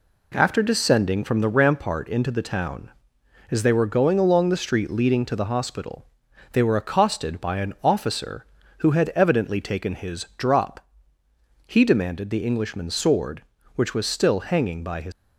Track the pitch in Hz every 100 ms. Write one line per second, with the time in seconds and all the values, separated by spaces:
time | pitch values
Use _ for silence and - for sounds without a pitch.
0 | _ _ _ 131 160 - 214 220 - 120
1 | 95 95 101 113 110 120 139 147 - 80
2 | - 120 123 117 - 101 85 69 - _
3 | _ _ _ _ - 117 117 113 110 123
4 | 143 196 185 175 180 180 - 120 101 107
5 | 123 123 120 101 104 120 123 - - -
6 | - _ _ - - 127 117 107 - -
7 | 202 - 80 82 87 95 98 - 147 202
8 | 110 - - 52 _ _ _ _ 160 151
9 | 156 - 185 120 95 101 - 98 101 95
10 | 92 85 - - 127 139 - - _ _
11 | _ _ _ _ _ _ _ 226 247 127
12 | 90 87 101 110 117 117 107 98 87 -
13 | 165 120 67 - _ _ _ - 120 113
14 | - - 165 98 - 175 110 82 85 85
15 | 87 - _